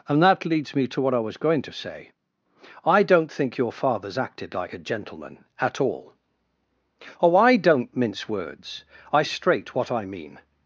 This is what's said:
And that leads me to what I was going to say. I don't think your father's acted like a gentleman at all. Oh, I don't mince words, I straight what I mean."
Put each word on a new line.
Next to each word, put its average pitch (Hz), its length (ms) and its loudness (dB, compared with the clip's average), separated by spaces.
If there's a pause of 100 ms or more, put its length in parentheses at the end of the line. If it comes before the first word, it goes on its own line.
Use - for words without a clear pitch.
And 147 160 4
that 185 220 4
leads 160 300 -2
me 135 120 2
to - 140 -4
what 131 120 0
I 123 60 0
was 110 180 -6
going 147 260 0
to - 80 -14
say. - 400 -14 (760)
I 190 180 4
don't 165 280 4
think 131 260 -4
your 117 140 0
father's 101 460 -2
acted 110 360 -8
like 90 200 -6
a 95 40 -12
gentleman 82 680 -10 (140)
at - 200 -2
all. 101 340 -2 (1080)
Oh, 170 140 4
I 240 200 6
don't 160 400 2
mince 117 340 -2
words, 85 540 -8 (280)
I 151 120 4
straight - 500 -2
what 127 180 -2
I 113 140 -4
mean." 80 340 -12 (260)